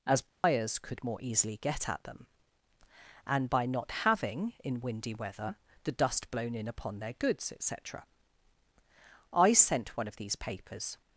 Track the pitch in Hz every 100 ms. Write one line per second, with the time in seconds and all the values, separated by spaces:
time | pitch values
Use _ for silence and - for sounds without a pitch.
0 | - - - _ 175 127 110 - - 127
1 | 123 110 127 113 113 107 143 147 - 92
2 | - - - _ _ _ _ _ - -
3 | - - - 139 127 131 123 127 - -
4 | 220 220 107 117 226 - - 123 123 110
5 | 113 110 104 - 107 208 _ - - 127
6 | 131 - - 120 117 117 110 - 107 101
7 | 110 127 277 208 - - - - - -
8 | - _ _ _ _ _ _ _ _ _
9 | - - _ 180 190 233 - 135 104 -
10 | 107 - 101 - - 98 - - - -
11 | _